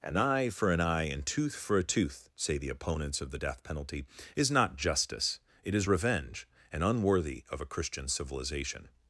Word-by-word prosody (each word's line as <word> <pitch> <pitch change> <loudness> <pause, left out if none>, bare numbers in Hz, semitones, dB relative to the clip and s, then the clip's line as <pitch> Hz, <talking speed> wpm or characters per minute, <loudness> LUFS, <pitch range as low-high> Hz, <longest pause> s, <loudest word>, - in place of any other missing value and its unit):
"An - - -3
eye 135 -2 +4
for 105 -4 +2
an 85 -1 +3
eye 85 -1 +2
and 70 -1 -4
tooth 150 -1 0
for 105 - +1
a 95 - +4
tooth," - - 0
say 75 - 0
the 70 -1 -6
opponents 75 0 -3
of 70 - -8
the 75 - -6
death 75 - -5
penalty, 70 -2 -7 0.3
"is 145 -1 +5
not 130 -6 +4
justice; - - +2 0.2
it 100 - -2
is 100 -2 +2
revenge 100 - +1 0.2
and 80 - -2
unworthy 95 - +2
of - - -7
a - - -6
Christian 65 -1 -5
civilization." 70 +1 -3
80 Hz, 190 wpm, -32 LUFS, 70-105 Hz, 0.3 s, is